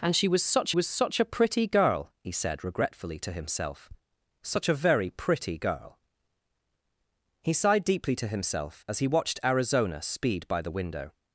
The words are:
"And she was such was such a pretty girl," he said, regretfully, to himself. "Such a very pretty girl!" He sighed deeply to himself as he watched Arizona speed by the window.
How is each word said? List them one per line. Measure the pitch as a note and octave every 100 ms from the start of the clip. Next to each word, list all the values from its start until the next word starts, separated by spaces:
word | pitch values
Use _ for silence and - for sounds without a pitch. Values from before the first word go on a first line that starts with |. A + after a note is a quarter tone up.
"And | E3+
she | F3 G3
was | F3+
such | - C4 -
was | E3+ E3+
such | - B3 -
a | A3+
pretty | - A#3 A#3 A3+
girl," | G#3 E3 E2 D2 _
he | F#2
said, | - E2+ D2+
regretfully, | F#2 - - - E2+ D#2
to | -
himself. | E2+ D2+ - D#2 C#2+ - - _ _ _ _
"Such | - - -
a |
very | D3 E3+ C3 F#2
pretty | - - E3 - E2
girl!" | G#2 D2 A#1+ _ _ _ _ _ _ _ _ _ _ _ _ _ _ _
He | -
sighed | E3 G3+ G#3
deeply | F#3 F#3+ - B2+
to | A2
himself | G#2+ F#2 E2 D2+ - -
as | G#2+
he | C3+
watched | D#3+ - -
Arizona | B2+ C3 B2 C3 G2+ D2+
speed | - - C3 F#2 -
by | F2
the | E2
window. | F2+ F2 D#2+ C2+ _ _